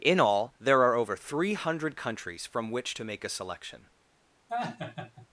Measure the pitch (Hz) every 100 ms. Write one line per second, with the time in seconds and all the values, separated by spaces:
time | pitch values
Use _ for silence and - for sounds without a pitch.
0 | 143 180 117 101 120 _ 117 131 123 120
1 | 107 95 - 143 190 208 165 165 151 -
2 | 127 110 92 85 - 120 113 120 - -
3 | 110 104 101 - 92 85 - - _ _
4 | _ _ _ _ _ 240 233 - 123 151
5 | 127 - -